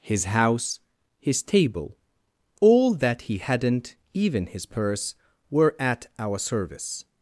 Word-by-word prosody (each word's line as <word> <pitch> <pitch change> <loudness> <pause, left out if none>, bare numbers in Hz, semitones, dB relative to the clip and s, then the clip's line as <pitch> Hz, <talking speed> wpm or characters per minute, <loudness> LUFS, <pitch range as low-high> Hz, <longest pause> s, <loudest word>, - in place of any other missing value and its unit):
His 105 -3 -1
house, 115 +3 +1 0.4
his 135 -2 0
table, 145 - +1 0.6
all 240 +3 +7
that 125 - 0
he 110 -4 -5
hadn't, 125 +3 -1 0.2
even 195 - 0
his 95 +1 -10
purse, 105 -2 -3 0.4
were 155 +1 +4
at 125 -3 -1
our 105 -3 -4
service. - - -5
120 Hz, 125 wpm, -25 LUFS, 105-145 Hz, 0.6 s, all